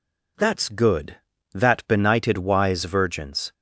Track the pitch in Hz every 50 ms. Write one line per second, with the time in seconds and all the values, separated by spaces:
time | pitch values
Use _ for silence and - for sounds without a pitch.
0 | _ _ _ _ _ _ _ - 208 220 208 - - - 110 98 117 110 92 78
1 | 73 - - _ _ _ _ _ _ _ - 95 120 123 117 - - - 113 104
2 | 101 104 113 120 - 120 101 92 90 95 101 95 98 95 92 85 95 90 92 98
3 | 95 90 - - 76 69 69 - - - _ _